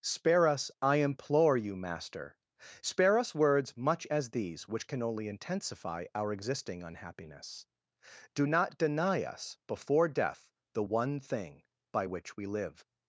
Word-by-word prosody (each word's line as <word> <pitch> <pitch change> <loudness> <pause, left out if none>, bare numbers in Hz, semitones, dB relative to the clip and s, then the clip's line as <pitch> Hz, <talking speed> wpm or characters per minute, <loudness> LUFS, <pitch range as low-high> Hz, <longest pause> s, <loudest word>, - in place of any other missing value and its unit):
Spare 170 0 +5
us, 140 -4 +1
I 135 +1 +5
implore 145 +1 +4
you, 105 -4 -4
master, 90 -3 -8 0.5
spare 195 +4 +5
us 240 -7 -3
words 140 -5 +3
much 155 +7 0
as 150 -5 0
these 95 - -5
which 115 +2 -6
can 135 -5 -4
only 110 -2 -3
intensify 100 - -6
our 105 0 -1
existing 105 -3 -5
unhappiness; 85 -4 -13 0.7
do 145 - +2
not 170 +5 +2
deny 165 +3 +2
us, - - -9
before 160 +5 +3
death, 145 - -3 0.2
the - - -1
one 115 +7 0
thing 105 - -7 0.3
by 95 - 0
which 90 -2 -8
we 105 - -8
live. 105 +1 -6
130 Hz, 145 wpm, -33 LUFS, 100-150 Hz, 0.7 s, Spare